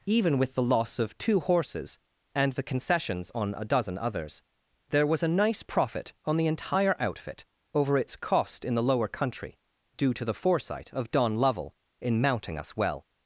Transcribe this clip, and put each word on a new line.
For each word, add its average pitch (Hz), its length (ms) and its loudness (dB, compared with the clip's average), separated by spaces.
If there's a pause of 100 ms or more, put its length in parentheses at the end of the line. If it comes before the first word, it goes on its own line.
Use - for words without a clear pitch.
Even 196 320 4
with 127 180 0
the 127 80 2
loss 120 360 2
of 113 180 -2
two 214 220 2
horses 156 600 0 (340)
and 139 200 2
the 131 100 -4
concessions 127 720 -2
on 104 220 0
a 107 80 -6
dozen 107 320 0
others, 90 440 -4 (480)
there 147 160 4
was 156 180 0
a 165 40 2
nice 202 360 0
profit - 500 -2 (120)
on 156 120 0
the 160 100 2
entire 190 520 0
outfit - 460 -6 (280)
over 143 240 2
its - 180 0
cost - 500 0
in 123 100 0
the 117 80 2
lower 120 240 2
country, - 500 -6 (400)
due 135 160 2
to 117 120 -4
the 113 80 -2
foresight 147 600 -2
of 131 180 -4
Don 117 260 2
Lovell 110 380 0 (240)
in 117 220 2
mounting 123 360 0
us - 180 -8
well. 85 300 -2 (200)